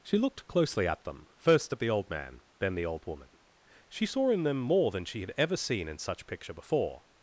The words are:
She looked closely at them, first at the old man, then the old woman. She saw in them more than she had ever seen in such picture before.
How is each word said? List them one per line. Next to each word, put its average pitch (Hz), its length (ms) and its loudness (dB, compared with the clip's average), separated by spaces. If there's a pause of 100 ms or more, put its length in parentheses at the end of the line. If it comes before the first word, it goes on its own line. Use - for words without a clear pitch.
She - 140 2
looked 247 300 0
closely 147 400 2
at 78 160 -2
them, 73 340 -12
first - 360 4
at 127 80 -4
the 117 100 0
old 107 200 0
man, 69 320 -8 (180)
then 95 160 0
the 85 100 0
old 82 200 -4
woman. 73 240 -10 (600)
She - 160 -2
saw 269 240 0
in 196 140 2
them 143 160 2
more 135 320 4
than 90 140 -4
she 107 160 -8
had 92 160 -8
ever 160 200 0
seen 95 300 -2
in 78 100 -8
such - 300 -8
picture - 260 -12
before. 82 500 -2 (200)